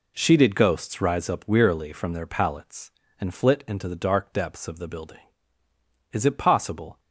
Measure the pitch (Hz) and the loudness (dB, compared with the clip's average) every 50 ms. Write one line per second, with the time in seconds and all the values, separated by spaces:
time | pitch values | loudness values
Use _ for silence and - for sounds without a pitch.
0 | _ _ _ - - - 165 151 135 107 95 - 113 95 82 - - - - - | _ _ _ -4 4 4 6 6 6 4 6 4 4 4 4 0 -4 -14 -6 -2
1 | 101 87 85 90 85 - 90 85 - - 107 113 120 101 85 80 78 76 78 - | 0 0 0 0 -2 -4 -6 -6 -2 0 4 4 4 4 2 -2 -6 -10 -10 -8
2 | - 87 85 85 82 - - - 98 82 73 76 - _ - - - - _ _ | -6 -6 -6 -6 -8 -8 -2 -2 -2 -2 -2 -8 -16 _ -20 -20 -20 -20 _ _
3 | _ _ _ _ 98 92 - - - 127 143 139 - - 104 95 - 90 90 85 | _ _ _ _ -8 -8 -6 2 2 2 2 2 -2 -8 -8 -6 -6 -6 -6 -4
4 | - 95 98 98 - _ _ 101 87 80 - - - - 80 82 87 80 85 80 | -2 0 0 0 -2 _ _ -6 -6 -6 -10 -12 -12 -12 -10 -10 -12 -10 -10 -12
5 | 80 78 - - _ _ _ _ _ _ _ _ _ _ _ _ _ _ _ _ | -12 -14 -18 -20 _ _ _ _ _ _ _ _ _ _ _ _ _ _ _ _
6 | _ _ - 110 104 143 139 - - 185 160 - - - - - 82 80 - _ | _ _ -6 0 0 0 -2 2 2 2 2 2 0 -6 -10 -10 -12 -14 -16 _
7 | _ _ | _ _